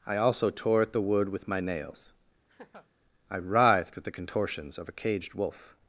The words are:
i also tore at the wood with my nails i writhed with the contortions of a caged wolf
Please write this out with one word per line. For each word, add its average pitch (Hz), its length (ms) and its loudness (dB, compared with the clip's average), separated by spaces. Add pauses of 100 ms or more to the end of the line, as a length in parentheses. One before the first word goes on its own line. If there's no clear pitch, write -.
i 104 120 -2
also 113 320 2
tore 110 320 2
at 110 120 0
the 113 80 0
wood 101 280 2
with 98 180 -8
my 98 120 -2
nails 85 520 -6 (1200)
i 98 60 -6
writhed 95 580 4
with - 120 -12
the 98 60 -8
contortions 87 680 -6
of 87 100 -10
a - 40 -16
caged - 420 -4
wolf - 420 -6 (120)